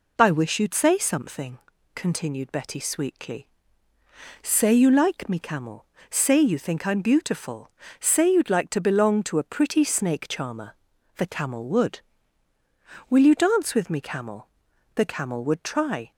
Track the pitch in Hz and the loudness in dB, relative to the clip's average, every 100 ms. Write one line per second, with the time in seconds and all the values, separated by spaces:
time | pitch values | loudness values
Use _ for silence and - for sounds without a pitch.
0 | _ - 220 156 160 - 208 - 302 381 | _ 2 4 4 0 0 -2 2 2 2
1 | - 147 - - 131 127 _ _ _ - | -2 -6 -8 -12 -12 -14 _ _ _ -4
2 | 180 165 156 135 131 147 - 139 - - | -4 -2 -4 -6 -6 -8 -8 -10 -8 -6
3 | 135 _ - 117 _ _ _ _ _ _ | -6 _ -12 -12 _ _ _ _ _ _
4 | _ - - - - - 214 240 262 269 | _ -20 -20 -16 -4 0 4 6 6 6
5 | 349 - - 175 - 147 120 104 _ _ | 4 0 -6 -6 -6 -10 -10 -14 _ _
6 | - - - 277 285 151 - 165 202 202 | -8 -2 2 4 4 0 -2 -4 -2 -2
7 | 190 294 - 196 - 113 - _ - - | 2 2 2 -8 -8 -12 -16 _ -20 -6
8 | - - 349 370 - 180 - 202 190 196 | 0 2 4 4 4 0 0 -2 0 2
9 | 214 208 - 156 - - 294 311 294 - | 4 2 0 -4 -4 -2 0 2 0 0
10 | 190 147 - - 131 113 101 _ _ _ | -2 -4 -6 -8 -8 -8 -14 _ _ _
11 | _ - 175 - 139 120 120 214 220 - | _ -8 -6 -4 -6 -6 -2 0 0 -4
12 | _ _ _ _ _ _ _ _ _ - | _ _ _ _ _ _ _ _ _ -20
13 | _ 262 277 302 359 453 - 226 180 156 | _ 6 6 6 4 2 0 -4 -2 -6
14 | - 135 120 104 - _ _ _ _ - | -6 -12 -12 -14 -18 _ _ _ _ -2
15 | 214 - 127 120 123 160 - 302 302 156 | -2 -2 -6 -4 -2 -2 -2 -4 -2 -4
16 | 113 | -8